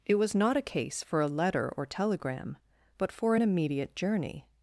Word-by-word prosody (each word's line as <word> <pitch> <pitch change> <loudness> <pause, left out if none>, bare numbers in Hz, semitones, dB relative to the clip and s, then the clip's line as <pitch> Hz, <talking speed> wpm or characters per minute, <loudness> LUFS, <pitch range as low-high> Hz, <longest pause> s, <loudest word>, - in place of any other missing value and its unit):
It 205 - +5
was 215 0 +2
not 225 +7 +4
a - - +2
case - - -4
for 160 -2 0
a 150 - +3
letter 165 +6 0
or 140 - -4
telegram, 175 -8 -3 0.4
but 190 - -1
for 225 0 +2
an 225 - +5
immediate 155 -10 +1
journey. 180 - -2
190 Hz, 195 wpm, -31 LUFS, 150-215 Hz, 0.4 s, It